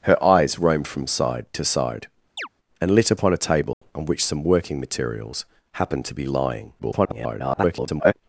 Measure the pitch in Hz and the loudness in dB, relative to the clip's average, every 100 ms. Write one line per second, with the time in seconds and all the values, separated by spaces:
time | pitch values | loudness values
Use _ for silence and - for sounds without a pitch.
0 | - - 85 92 71 - 85 76 71 71 | 4 4 6 6 4 2 2 2 -2 -8
1 | 67 - 64 62 55 - 71 - 62 55 | -6 -2 -2 -2 -8 -6 -2 -2 -2 -6
2 | - _ _ - - _ _ _ 87 104 | -14 _ _ -18 -18 _ _ _ 4 4
3 | 113 107 98 87 - 78 69 - _ - | 4 2 2 0 2 0 0 -8 _ -10
4 | 78 - - 73 80 90 - 71 64 - | -4 -2 -2 -2 2 2 2 -8 -6 -4
5 | 62 55 53 - - _ _ - 90 69 | -4 -6 -10 -12 -14 _ _ -6 -4 -4
6 | 62 62 67 67 65 58 - - 57 - | -6 -8 -4 -2 -2 -4 -12 -10 -6 -2
7 | 98 55 - - - - 92 - - 78 | -2 -2 -8 -6 -4 0 0 0 -6 4
8 | - - | 4 4